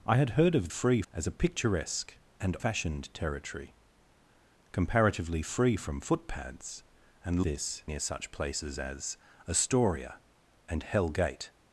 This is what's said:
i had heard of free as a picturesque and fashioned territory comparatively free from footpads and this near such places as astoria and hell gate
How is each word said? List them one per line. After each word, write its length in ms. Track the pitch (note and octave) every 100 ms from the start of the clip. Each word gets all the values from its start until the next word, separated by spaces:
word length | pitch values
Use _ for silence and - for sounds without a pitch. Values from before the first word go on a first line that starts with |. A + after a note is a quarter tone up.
i 120 | - A#2
had 140 | C#3
heard 240 | A2+ F3
of 160 | D#3 E2+
free 340 | - B2 B2 -
as 140 | D#2+ E2
a 40 |
picturesque 840 | - E3+ - A#2 F2+ - - - - _ _
and 180 | F#2 F2
fashioned 560 | A#2+ G#2+ F2 D2 C2
territory 580 | - D#2+ C#2+ - - C2 _ _ _ _ _ _ _ _ _ _
comparatively 680 | - F2+ A#2 G#2+ - E2 E2
free 340 | D#2 - B2 G#2+
from 240 | - C#2
footpads 840 | - - - - B1+ C2 - - _ _ _ _
and 220 | E2+ F2
this 400 | F2+ C#2+ - - -
near 140 | D2
such 320 | - C#2 -
places 480 | - C#2+ - D2+ C#2+
as 360 | C2+ C#2 - - - - -
astoria 720 | F2 - B2+ A2+ D2+ B1 - _ _ _ _ -
and 140 | D#2+
hell 280 | - G#2+ E2+
gate 420 | D#2 E2 C2 - _ _